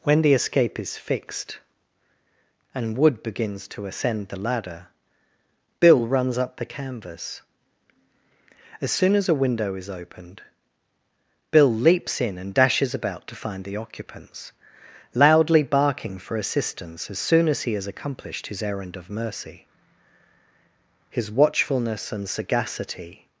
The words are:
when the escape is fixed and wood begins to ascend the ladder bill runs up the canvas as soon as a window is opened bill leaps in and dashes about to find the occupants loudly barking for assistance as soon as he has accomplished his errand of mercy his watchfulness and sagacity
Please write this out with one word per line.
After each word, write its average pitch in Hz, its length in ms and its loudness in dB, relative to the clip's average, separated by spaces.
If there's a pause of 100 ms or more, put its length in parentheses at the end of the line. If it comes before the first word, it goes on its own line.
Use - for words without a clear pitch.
when 151 200 4
the 147 100 6
escape 123 460 2
is - 180 -8
fixed - 640 -8 (1120)
and 113 240 -4
wood 139 240 4
begins 104 460 -6
to - 180 -10
ascend 104 440 -4
the 95 100 -8
ladder 98 480 -6 (920)
bill 143 280 8
runs 127 320 0
up 127 180 -4
the 120 80 -6
canvas 120 760 -12 (1400)
as 127 100 -4
soon 190 220 2
as 202 160 0
a 165 60 4
window 117 400 0
is 95 160 -8
opened 90 500 -12 (1080)
bill 147 200 8
leaps 143 480 2
in 101 200 -2
and 95 120 -8
dashes 131 440 4
about 101 320 -6
to - 80 -14
find 98 280 -8
the 98 140 -6
occupants - 760 -12 (640)
loudly 156 480 6
barking 135 560 0
for - 180 -8
assistance - 760 -6
as 98 80 -8
soon 165 280 4
as 147 160 0
he 117 100 -2
has 101 120 -4
accomplished - 600 -8
his 101 160 -8
errand 98 320 -4
of 90 120 -12
mercy 101 600 -8 (1400)
his 107 180 -2
watchfulness 120 840 0
and 101 160 -6
sagacity 101 1000 -6 (120)